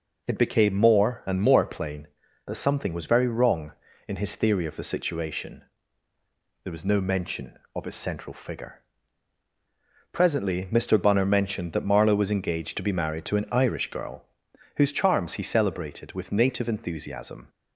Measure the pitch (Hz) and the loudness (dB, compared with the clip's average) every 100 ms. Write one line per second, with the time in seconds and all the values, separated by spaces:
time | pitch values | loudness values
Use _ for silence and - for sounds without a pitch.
0 | _ _ - 107 120 - 104 98 117 107 | _ _ -6 0 2 4 4 4 4 6
1 | 107 120 - 92 110 123 - - 78 76 | 2 -2 -4 0 4 4 4 -4 -6 -6
2 | 76 _ _ _ - 107 - 143 92 85 | -14 _ _ _ -4 0 2 0 -2 -4
3 | - 123 127 113 123 85 73 - _ _ | 2 2 2 2 2 2 -6 -16 _ _
4 | - 92 101 - 110 101 80 - 85 - | -10 -4 -2 0 2 2 0 -2 -2 -2
5 | - 82 80 - - 60 _ _ _ _ | -4 -4 -6 -6 -10 -14 _ _ _ _
6 | _ _ _ _ _ _ 95 82 90 104 | _ _ _ _ _ _ -10 -6 0 0
7 | 95 95 87 - 64 - _ 87 92 - | 2 -2 -2 -8 -10 -16 _ -8 -4 -2
8 | 95 80 - - - 82 - - _ _ | -2 -4 -10 -12 -10 -10 -10 -16 _ _
9 | _ _ _ _ _ _ _ _ _ _ | _ _ _ _ _ _ _ _ _ _
10 | _ - 180 143 98 90 92 113 - 107 | _ 0 2 2 -2 -2 0 0 4 4
11 | 101 101 95 101 98 - 87 104 98 101 | 4 4 4 2 2 -4 -2 -4 2 4
12 | 107 104 98 104 90 82 80 - 95 90 | 4 2 2 0 -2 -4 -4 -4 -2 -2
13 | 80 80 - 104 104 120 131 78 - - | -2 -4 -2 -2 0 0 0 -2 -6 -6
14 | 52 62 _ _ _ _ _ - 143 - | -8 -12 _ _ _ _ _ 0 0 2
15 | 190 139 87 - 95 113 104 87 78 - | 2 2 0 -2 2 2 2 -2 -8 -8
16 | - 92 - 101 120 - 120 110 - 80 | -8 -8 -4 0 2 2 -2 -2 -4 -6
17 | 73 65 60 53 - _ _ | -6 -6 -8 -10 -16 _ _